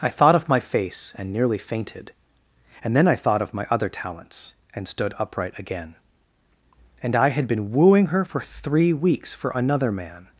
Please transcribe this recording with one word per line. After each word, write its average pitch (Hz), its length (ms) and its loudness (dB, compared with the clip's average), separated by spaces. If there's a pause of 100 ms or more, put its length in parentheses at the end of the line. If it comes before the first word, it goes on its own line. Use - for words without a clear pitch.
I 131 60 0
thought 156 260 6
of 160 140 0
my 127 100 4
face - 560 -4
and 95 140 -8
nearly 113 280 0
fainted; - 540 -8 (680)
and 113 140 0
then 160 100 6
I 147 100 4
thought 104 260 0
of 95 100 -6
my 101 180 -6
other 110 200 0
talents - 640 -12 (200)
and 98 140 -8
stood 101 320 -4
upright 95 400 -6
again. 87 380 -10 (1040)
And 117 140 -2
I 127 140 4
had 131 180 -2
been 107 240 -2
wooing 190 360 6
her 180 160 0
for 147 200 -4
three 160 500 0
weeks 156 400 0
for - 200 -6
another 131 400 0
man! 90 360 -10 (120)